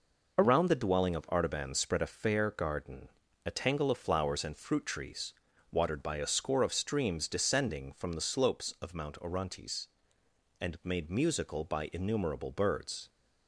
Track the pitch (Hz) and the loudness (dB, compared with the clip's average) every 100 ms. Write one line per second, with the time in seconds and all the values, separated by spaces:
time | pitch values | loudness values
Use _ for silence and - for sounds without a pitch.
0 | _ _ _ - 113 135 175 143 110 92 | _ _ _ 4 6 6 6 2 4 4
1 | 90 82 - 87 82 76 69 69 - 87 | 4 0 0 2 2 -2 -4 -4 0 0
2 | 82 - 113 107 107 - 80 73 - 65 | 0 -2 0 2 0 0 -2 -2 -6 -14
3 | 67 _ _ _ - - 127 143 139 120 | -16 _ _ _ -8 0 0 2 2 0
4 | - 80 73 73 80 76 - 151 - - | 2 2 2 0 -4 -8 -2 -2 -2 -8
5 | 69 - - - _ _ _ 82 82 76 | -8 -8 -10 -12 _ _ _ 2 2 0
6 | 78 76 73 - - 131 110 - - 147 | -4 -4 0 -2 0 2 2 0 -2 0
7 | 120 80 - - - 135 127 73 67 - | 0 0 -2 -2 2 2 0 -4 -8 -6
8 | 90 80 - - 127 85 - - 80 82 | -4 -2 -2 2 2 2 -8 -8 -8 -6
9 | 76 - 85 90 95 - - - - _ | -8 -8 -4 -4 -4 -8 -8 -8 -8 _
10 | _ _ _ _ _ _ 90 80 90 90 | _ _ _ _ _ _ -6 -4 -2 -2
11 | 78 98 165 143 78 76 80 78 76 87 | -2 0 0 0 -4 -4 -2 -4 -4 -4
12 | 92 110 85 69 67 71 98 71 - - | -2 0 0 -2 -6 0 0 0 -6 -12
13 | - _ _ _ | -14 _ _ _